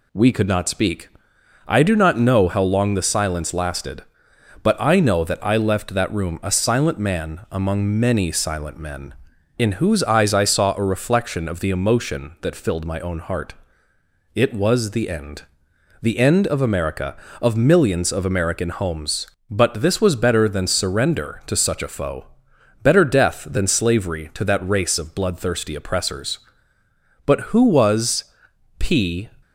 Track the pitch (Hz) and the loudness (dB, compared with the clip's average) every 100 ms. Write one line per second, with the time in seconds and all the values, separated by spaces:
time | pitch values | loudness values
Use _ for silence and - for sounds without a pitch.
0 | _ 92 123 - 98 90 85 - 104 82 | _ 2 2 4 0 0 -2 -2 -2 -2
1 | - _ _ _ _ _ - 113 165 214 | -12 _ _ _ _ _ 0 4 4 6
2 | 185 113 117 123 90 104 95 98 101 98 | 4 4 4 4 4 2 2 2 2 0
3 | - 107 101 87 80 87 87 - 65 67 | 0 0 -2 -2 -4 -4 -4 -4 -10 -14
4 | - _ _ _ _ - 107 - 131 190 | -18 _ _ _ _ -2 0 2 2 4
5 | 143 85 82 87 104 110 110 107 - 95 | 4 2 0 -4 -2 0 2 -2 -2 -4
6 | 92 104 92 82 95 - - 120 156 - | -2 -2 -4 -4 -2 -2 0 2 0 0
7 | 104 87 80 80 - 95 98 101 101 107 | -2 -2 -6 -12 -10 -4 -2 0 0 0
8 | 120 113 87 - - 78 73 78 78 71 | 2 2 0 -2 -4 -6 -8 -12 -12 -12
9 | 71 - - _ _ - 113 95 185 220 | -14 -18 -20 _ _ -2 -2 0 0 2
10 | 120 113 107 101 101 - 98 92 98 92 | 2 2 4 2 2 2 0 0 -2 -2
11 | - 120 - 87 80 85 98 92 98 120 | 0 -2 0 -8 -8 -4 -4 -2 0 0
12 | - 71 71 - 87 - - 82 82 80 | -2 -10 -10 -8 -8 -4 -4 -4 -6 -8
13 | 87 82 - 90 - - _ _ _ _ | -6 -8 -6 -8 -8 -16 _ _ _ _
14 | _ _ _ 101 131 107 104 123 110 113 | _ _ _ -2 -2 0 0 0 -2 -4
15 | 104 80 71 76 - _ _ _ _ _ | -6 -8 -10 -16 -18 _ _ _ _ _
16 | 117 98 131 180 202 139 127 95 80 - | -4 2 4 4 2 0 0 0 -2 -4
17 | 69 - - - 120 110 123 175 123 87 | -10 -10 -20 -2 0 2 4 6 4 2
18 | 87 95 92 92 85 85 85 - 95 80 | -2 -2 -2 0 -2 -2 -6 -4 -6 -4
19 | 76 - - _ _ 104 120 107 147 - | -6 -8 -10 _ _ 0 0 2 -2 2
20 | 214 123 117 113 110 98 92 - 95 101 | 2 4 2 4 2 0 -2 -2 0 0
21 | 147 151 73 - - 90 - 80 71 - | 0 -2 -6 -14 -6 -2 -2 -4 -8 -8
22 | 71 67 - _ _ _ _ _ 135 190 | -8 -10 -14 _ _ _ _ _ 4 4
23 | 151 135 98 - - 104 98 - 113 117 | 4 4 2 0 -6 -2 0 0 2 2
24 | 90 80 78 - 101 98 92 101 87 - | 0 -8 -10 -6 -2 -2 0 -2 0 -4
25 | 82 - 92 87 92 87 - 73 - 90 | -6 -4 -4 -2 -6 -4 -8 -10 -4 -4
26 | - 69 67 - _ _ _ _ _ _ | -4 -8 -10 -12 _ _ _ _ _ _
27 | _ _ - 143 - 220 247 151 107 110 | _ _ 0 0 2 2 4 4 4 2
28 | 117 - - _ _ _ _ _ - 160 | -2 -4 -8 _ _ _ _ _ 0 2
29 | 90 87 117 _ _ | 0 -4 -10 _ _